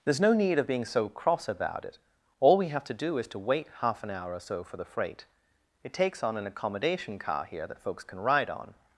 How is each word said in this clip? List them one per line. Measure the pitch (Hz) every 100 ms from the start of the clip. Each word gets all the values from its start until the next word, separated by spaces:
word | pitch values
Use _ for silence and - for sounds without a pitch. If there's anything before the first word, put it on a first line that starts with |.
There's | - 139
no | 208
need | 226 196 156
of | 123
being | 127
so | 113 - 107
cross | - - 165 -
about | 101 85 85
it. | - - _ _ _ _
All | 135 190
we | 170
have | 143
to | -
do | 113 156 143
is | 110
to | 101
wait | 101 147 - -
half | 120 110
an | 107
hour | 95 90
or | 87
so | - 92
for | 87 87
the |
freight. | 85 - 92 - - _ _ _ _ _
It | 135
takes | - 190 185
on | 113 110
an | 101
accommodation | - 107 101 160 180 - 101
car | - 73
here | 82 85 82
that | -
folks | 101 87
can | - 92
ride | 113 143 104
on. | 80 - 110 _